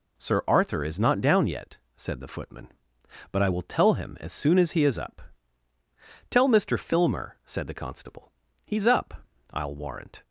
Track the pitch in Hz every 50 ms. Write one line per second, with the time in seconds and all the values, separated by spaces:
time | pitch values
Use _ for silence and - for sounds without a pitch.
0 | _ _ _ _ - - 107 98 - - 113 160 196 - - 80 71 78 82 92
1 | 110 131 139 98 113 135 170 196 151 92 73 57 50 _ - _ _ _ _ -
2 | - - 78 64 67 - - - 65 _ - - 55 - _ _ _ _ _ _
3 | _ _ - - - - - 98 98 95 90 90 - - - - 180 220 175 104
4 | 76 50 52 - - - - - - 143 175 185 180 160 - 170 147 143 110 85
5 | 64 - _ - - - - _ _ _ _ _ _ _ _ _ _ _ _ _
6 | - - - - _ _ - 247 262 277 233 208 - - 127 107 - - 165 170
7 | 175 147 95 67 52 - - _ _ - - - 78 67 - - 73 65 64 -
8 | - - - - - _ _ _ _ _ _ _ _ _ 208 220 196 226 247 -
9 | - _ - - - _ _ _ _ _ - 73 76 73 73 73 73 71 58 50
10 | 50 - - - _ _